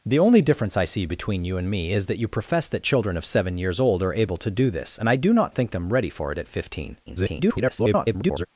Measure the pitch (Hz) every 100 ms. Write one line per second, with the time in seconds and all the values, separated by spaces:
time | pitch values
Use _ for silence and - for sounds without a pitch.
0 | 110 139 202 240 143 139 101 101 87 -
1 | 85 87 - 95 87 92 90 101 82 101
2 | 95 101 113 117 - 170 - 104 - 135
3 | 101 85 - 110 92 90 92 87 131 90
4 | 92 - 110 87 110 98 131 85 - -
5 | 113 131 170 233 185 - 120 92 87 123
6 | 98 - 73 76 - - - - 71 -
7 | - - 95 78 202 - - - 110 127
8 | 117 95 175 76 87